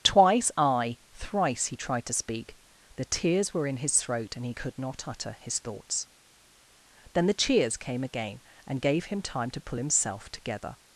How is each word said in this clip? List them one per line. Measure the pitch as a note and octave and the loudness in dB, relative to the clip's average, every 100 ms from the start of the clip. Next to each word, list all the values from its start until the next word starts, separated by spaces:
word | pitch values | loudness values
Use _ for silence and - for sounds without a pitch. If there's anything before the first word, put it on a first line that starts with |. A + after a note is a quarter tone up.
Twice | - G3 F#3 A#3 - - | 8 8 8 6 2 4
aye, | D3 B2 A#2 A#2+ - | 4 4 0 -6 -14
thrice | - - G3+ E3 A#2+ - | -14 -4 0 0 0 -4
he | |
tried | B2 - B2 - | -6 -4 -4 -2
to | |
speak, | - - A2+ - - - - - - | -4 -2 -6 -8 -18 -20 -20 -18 -8
the | |
tears | C3 - - F3+ G3 | -6 0 2 2 0
were | E3+ | -2
in | C#3+ C3 | -2 -2
his | C#3 - | 0 0
throat | - A#2+ A2 | 0 -4 -4
and | - | -8
he | B2 | -8
could | A#2 C3 - | -6 -8 -6
not | C3 B2+ - | -8 -8 -10
utter | A#2 - A2 | -8 -10 -10
his | - - | -8 -6
thoughts. | A#2+ G2+ - - - - _ - - _ _ - _ - - | -6 -12 -6 -6 -6 -18 _ -20 -20 _ _ -20 _ -20 -4
Then | F3+ F3+ | 2 2
the | |
cheers | G#3 - B3 A#2+ - | 2 4 4 4 -2
came | - B2 | -4 -4
again, | C3 B2 A2 - - - - | -4 -4 -6 -10 -18 -20 -6
and | C3+ | 0
gave | C#3+ D#3 | 2 2
him | - G3+ | 0 -6
time | - C#3 A#2+ | -4 -4 -4
to | D3 | -6
pull | - B2 | -6 -6
himself | C#3+ - A2+ G2 - | 0 0 0 -6 -12
together. | - - G#2 - - _ | -12 -8 -6 -8 -12 _